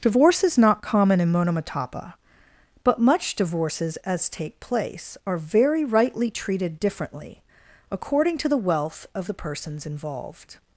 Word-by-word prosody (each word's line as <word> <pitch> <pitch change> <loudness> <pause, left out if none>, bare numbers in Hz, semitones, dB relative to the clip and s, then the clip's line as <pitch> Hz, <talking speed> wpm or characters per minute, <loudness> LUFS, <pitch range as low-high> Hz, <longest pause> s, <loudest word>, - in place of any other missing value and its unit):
Divorce 295 - +5
is 355 -7 +3
not 215 -2 +6
common 195 -4 +4
in 170 -1 +2
Monomotapa. 175 -2 -2 0.7
But 250 -1 +3
much 275 +9 +3
divorces 165 -3 -2
as 180 -2 -2
take 155 -1 -9
place 220 -6 -5
are 185 -2 -1
very 245 - +2
rightly 230 -1 +2
treated 185 -6 -4
differently, 200 +1 -6 0.5
according 305 +3 0
to 300 - -1
the 290 - +3
wealth 160 - -2
of 190 -2 -7
the 210 - -5
persons 150 -3 -8
involved. 150 -4 -10
195 Hz, 140 wpm, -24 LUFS, 165-245 Hz, 0.7 s, not